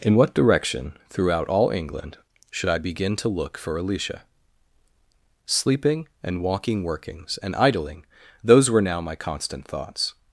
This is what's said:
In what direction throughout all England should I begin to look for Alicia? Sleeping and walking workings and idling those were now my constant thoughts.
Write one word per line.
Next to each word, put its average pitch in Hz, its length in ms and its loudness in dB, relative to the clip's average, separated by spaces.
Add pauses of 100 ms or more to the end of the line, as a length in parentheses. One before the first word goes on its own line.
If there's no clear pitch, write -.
In 107 140 4
what 123 180 4
direction 104 600 2 (180)
throughout 87 360 0
all 95 220 2
England 78 480 -6 (320)
should - 200 -4
I 82 100 0
begin 92 380 -4
to - 120 -4
look 82 260 -4
for - 220 -6
Alicia? 92 460 -4 (1200)
Sleeping 147 640 0 (160)
and 90 180 -4
walking 95 420 -2
workings 80 600 -8
and 95 120 -6
idling 98 500 0 (360)
those 123 300 8
were 110 100 6
now 87 200 0
my 80 160 -6
constant 73 500 -8
thoughts. - 460 -8 (200)